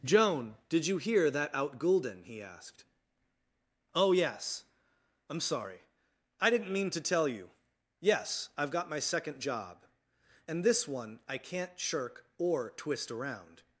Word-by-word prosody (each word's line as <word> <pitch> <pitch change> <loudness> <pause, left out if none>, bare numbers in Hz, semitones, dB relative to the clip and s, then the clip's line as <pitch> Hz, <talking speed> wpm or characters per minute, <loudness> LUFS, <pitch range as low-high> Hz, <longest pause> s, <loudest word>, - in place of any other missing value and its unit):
"Joan, 155 - +5
did 165 +3 +2
you 190 0 +2
hear 200 -4 +4
that 145 +1 -1
out 135 -1 -2
Gulden?" 130 - +2
he 110 +3 -12
asked. 90 -4 -16 1.1
"Oh 190 +2 +6
yes." 180 -2 +1 0.6
"I'm - - -5
sorry. - - -2 0.6
I - - +7
didn't 225 -5 +1
mean 195 -1 +1
to 165 - -2
tell 165 -1 +3
you. 100 -9 -7 0.5
Yes, - - +2
I've 145 -1 -1
got 175 0 -2
my 150 -1 -3
second 150 0 -1
job. 135 -1 -5 0.6
And 165 +2 -3
this 235 -3 +5
one 120 -5 -8
I 135 - -4
can't 180 +4 -7
shirk 125 -7 -3
or 175 -1 0
twist 150 -5 -4
around." 115 -9 -8
150 Hz, 150 wpm, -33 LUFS, 125-180 Hz, 1.1 s, I